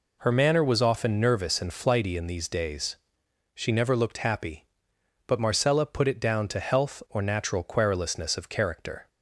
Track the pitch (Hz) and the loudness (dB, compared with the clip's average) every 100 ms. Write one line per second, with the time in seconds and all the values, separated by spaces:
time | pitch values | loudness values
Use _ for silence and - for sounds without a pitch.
0 | _ _ 123 123 147 165 143 113 117 117 | _ _ 0 4 4 4 4 4 4 2
1 | 117 104 120 117 85 - 92 - 131 123 | 0 2 2 2 0 -2 -4 -2 0 2
2 | 98 87 85 87 82 90 82 73 - - | 0 -4 -4 -6 -4 -4 -4 -4 -8 -10
3 | _ _ _ _ _ - - 113 120 123 | _ _ _ _ _ -6 -2 0 2 2
4 | 117 - 117 107 82 76 _ _ _ _ | 0 0 -2 -2 -6 -10 _ _ _ _
5 | _ _ - 120 110 107 143 147 147 - | _ _ -4 0 2 2 2 2 0 0
6 | 131 113 113 110 104 92 - 131 143 - | 0 2 0 0 -2 -4 0 0 0 -6
7 | - 107 101 104 - 95 - - 104 92 | -8 -4 -2 -2 -2 -4 -2 0 2 2
8 | 85 - 80 - - - 95 80 - - | -2 -4 -4 -6 -4 -2 -2 -2 -10 -12
9 | - _ | -16 _